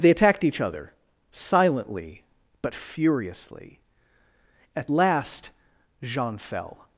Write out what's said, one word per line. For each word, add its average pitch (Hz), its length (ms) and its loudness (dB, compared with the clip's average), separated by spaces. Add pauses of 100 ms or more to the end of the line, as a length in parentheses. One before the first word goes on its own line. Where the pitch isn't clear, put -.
They 170 80 8
attacked 196 340 6
each 151 160 0
other 80 340 -6 (380)
silently 120 920 0 (400)
but 123 100 -4
furiously. - 1040 -4 (960)
At - 160 -6
last 160 640 0 (500)
Jean 120 380 -4
fell." - 460 -12 (120)